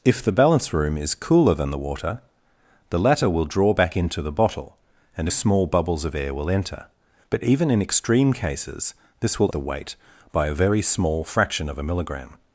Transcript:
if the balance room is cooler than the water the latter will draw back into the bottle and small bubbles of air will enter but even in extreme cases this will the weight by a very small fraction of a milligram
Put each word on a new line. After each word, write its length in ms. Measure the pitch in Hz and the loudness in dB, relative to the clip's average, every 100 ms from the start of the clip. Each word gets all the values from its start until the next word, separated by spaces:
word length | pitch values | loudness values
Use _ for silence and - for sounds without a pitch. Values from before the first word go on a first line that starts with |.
if 200 | 127 123 | 2 2
the 80 | 113 | 0
balance 420 | 98 147 156 - | 4 4 4 0
room 240 | 82 76 76 | -2 0 -2
is 160 | 73 | -4
cooler 400 | - - 165 135 | -6 2 4 4
than 160 | 76 69 | 2 -2
the 80 | 69 | -4
water 440 | 71 71 80 113 _ _ _ _ _ _ _ | -6 -6 -6 -8 _ _ _ _ _ _ _
the 80 | 85 | 0
latter 320 | 113 147 113 | 2 2 2
will 160 | 82 | 0
draw 300 | 78 95 101 | -2 2 2
back 200 | 98 90 | 4 0
into 280 | 95 87 - | 0 -4 -4
the 80 | 76 | -6
bottle 460 | 73 110 - - _ _ _ _ | 0 0 0 -14 _ _ _ _
and 120 | - 82 | -6 -2
small 380 | - 110 98 87 | 0 2 2 2
bubbles 380 | 90 82 80 | 0 0 -2
of 100 | 80 | -4
air 180 | 73 69 | -4 -6
will 160 | 69 76 | -4 -2
enter 380 | 95 - - - _ _ _ _ | -2 -2 -12 -16 _ _ _ _
but 140 | 113 | -2
even 260 | 117 139 165 | 2 2 4
in 120 | 110 | 2
extreme 520 | 95 - - 117 135 | 2 -2 2 4 4
cases 640 | 127 82 69 - - - - _ _ | 2 -4 -4 -8 -8 -10 -10 _ _
this 180 | 113 - | -2 2
will 160 | 104 | 0
the 100 | 80 | 0
weight 360 | 69 69 - - _ - _ | -4 -8 -10 -16 _ -20 _
by 140 | 80 76 | -2 0
a 80 | |
very 260 | 76 95 107 | 2 2 2
small 440 | 98 - 85 80 | 0 0 0 -2
fraction 440 | 80 - 101 - 76 | -2 0 0 -2 -6
of 100 | 69 | -6
a 40 | |
milligram 560 | 73 87 78 67 65 - _ | -4 -4 -4 -8 -12 -20 _